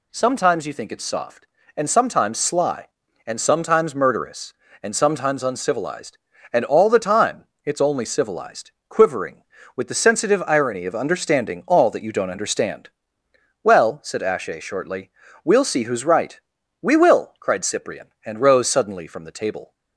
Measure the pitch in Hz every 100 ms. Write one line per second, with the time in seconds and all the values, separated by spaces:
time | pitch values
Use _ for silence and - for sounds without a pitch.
0 | _ - 233 269 180 170 147 135 104 104
1 | - 82 - - _ _ _ - 147 -
2 | 254 156 104 113 - 175 151 - - _
3 | _ _ - 117 - 156 165 160 165 139
4 | 135 107 69 - - _ _ - 104 107
5 | 147 151 135 139 127 123 - 120 82 57
6 | - _ _ _ - 120 117 147 208 226
7 | 196 220 127 78 _ _ - 147 143 143
8 | 110 - 117 82 65 - - _ _ -
9 | 220 120 82 - _ _ - - 123 -
10 | 233 226 208 196 156 151 135 95 90 107
11 | 139 180 - 143 107 87 - 175 117 101
12 | 110 107 92 92 104 - 110 67 - _
13 | _ _ _ _ _ _ 214 208 113 151
14 | - 123 92 92 - 80 - 95 82 95
15 | 95 _ - - 147 233 277 131 113 120
16 | 139 156 87 - _ _ _ _ - 311
17 | 349 - - _ - 101 - 104 - 76
18 | - _ 117 107 139 131 117 135 104 92
19 | 80 92 80 - 107 98 - _ _